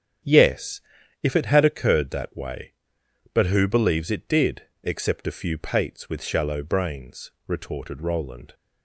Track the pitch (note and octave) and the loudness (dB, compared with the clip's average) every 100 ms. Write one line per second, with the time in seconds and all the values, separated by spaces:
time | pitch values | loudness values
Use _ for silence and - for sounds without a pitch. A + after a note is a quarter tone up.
0 | _ _ C#3 D3 E2 C2+ - - _ _ | _ _ 4 6 6 2 -12 -14 _ _
1 | _ _ C3+ - - D3 D3 - A2+ D#2+ | _ _ 0 0 4 4 4 2 2 2
2 | C#2 C#2+ - - C2+ C2 - _ _ _ | 0 -6 -8 -8 -8 -8 -14 _ _ _
3 | _ _ _ A#2 F#2 G2 G2 A#2+ G#2 D#2+ | _ _ _ 0 2 2 4 4 4 2
4 | D#2+ - _ D#3 G#2+ C2 - _ F2 - | -2 -6 _ 0 0 -2 -18 _ -6 -4
5 | - - F2 - F2 E2 - A2+ E2 - | -4 -2 -6 -4 -4 -4 -2 -2 -2 -8
6 | - D#2 - F2 D2+ D2 D2+ F#2+ F2 C#2 | -10 -8 -4 -2 -2 -4 -2 -2 -2 -6
7 | B1 - - _ - F2 - D2 C2 C#2+ | -14 -18 -20 _ -8 -8 -6 -8 -8 -6
8 | E2 E2+ C#2 B1 - _ _ _ | -4 -4 -4 -12 -18 _ _ _